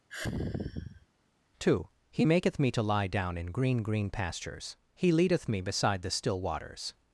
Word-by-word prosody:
Two - - +2 0.2
He - - +3
maketh 175 +3 +4
me 130 -4 +4
to 120 -1 0
lie 105 -1 +2
down 90 -2 -2
in 85 0 -6
green 125 +6 +1
green 105 -1 -1
pastures: - - -6 0.2
he 180 -2 +3
leadeth 170 0 +4
me 110 -6 -1
beside 100 0 +1
the 95 - -6
still 95 -1 0
waters. 95 - -5
105 Hz, 150 wpm, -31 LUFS, 95-135 Hz, 0.2 s, maketh